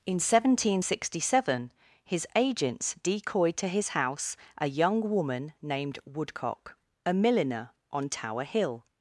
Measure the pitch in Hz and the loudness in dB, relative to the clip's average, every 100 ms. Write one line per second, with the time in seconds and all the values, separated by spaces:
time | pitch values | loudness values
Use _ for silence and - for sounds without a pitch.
0 | - 185 - 226 254 247 214 190 - - | -2 0 4 6 6 4 4 2 0 -2
1 | - 165 - 262 254 123 120 _ _ _ | -4 -4 2 2 2 -2 -4 _ _ _
2 | _ 175 - - 269 247 131 - - - | _ -4 0 0 0 0 -2 -2 -8 -2
3 | 175 202 - 202 170 170 185 196 202 160 | -2 -2 -2 2 2 0 -2 -2 -2 -2
4 | 131 139 - - - - 143 139 170 220 | -2 -4 -8 -10 -16 -4 -4 2 2 2
5 | 214 208 147 127 147 - 151 139 143 139 | 0 0 0 -4 -6 -10 -6 -4 -4 -8
6 | - 139 147 - 120 - - - _ _ | -10 -6 -6 -4 -6 -6 -14 -20 _ _
7 | 175 185 233 233 139 117 117 _ _ 143 | -2 2 4 4 2 -4 -8 _ _ -4
8 | 139 - 117 113 139 226 175 117 _ _ | -4 -6 -4 -4 -2 -2 -2 -4 _ _